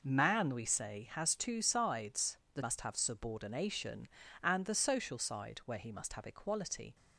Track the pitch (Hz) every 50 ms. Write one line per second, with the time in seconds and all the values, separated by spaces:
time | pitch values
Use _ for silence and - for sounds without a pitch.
0 | - 139 135 135 147 175 208 226 190 139 127 120 113 - - - 113 104 104 104
1 | 113 - - 156 165 165 - - - 247 233 226 214 - - 240 233 196 131 113
2 | 110 104 - - - - - - _ _ _ 143 127 113 - - - 117 - -
3 | - - 117 - - 117 110 110 - 101 113 139 185 208 - - - 110 110 107
4 | 117 - - - - - - - - 175 185 190 185 202 214 - - - 269 254
5 | - - 131 117 - - 113 104 107 113 110 - - - 117 101 101 113 107 98
6 | - - - 113 - 110 - - - 202 214 220 175 - - - 110 107 - -
7 | - - -